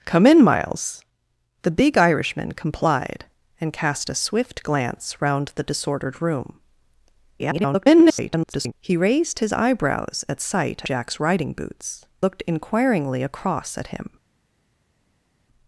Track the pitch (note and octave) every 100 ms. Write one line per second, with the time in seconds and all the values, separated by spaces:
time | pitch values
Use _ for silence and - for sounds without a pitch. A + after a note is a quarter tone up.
0 | - E3+ A3+ E4 G3 A#2+ - - - -
1 | _ _ _ _ _ _ F3+ D#3+ C#4+ B3+
2 | F3 C#3 C#3+ - - - D#3 - D#3+ C3+
3 | - - - _ _ _ D#3+ - D#3 C#3+
4 | - C#3+ - G#3+ - - - D3 A#2+ -
5 | - - D3 C#3 C#3+ - C#3+ D3 - C#3
6 | C3+ - E3 C#3+ - - _ _ _ _
7 | _ _ _ _ C#3 D#3 C#3 F#3+ C4+ E4
8 | E4 - - E3 D#3+ D3+ - - - F3
9 | F#3+ C#4 E4 - G#3+ - A#3 B3 C#3 -
10 | - - - C#3+ - G3 C3+ - - C3
11 | A#2 - D3+ F#3+ B2+ B2 - - - -
12 | _ _ F#3+ - - D#3+ - G#3+ C4 G3
13 | C#3 B2+ C3+ - F#3+ D#3 - - - -
14 | - _ _ _ _ _ _ _ _ _
15 | _ _ _ _ _ _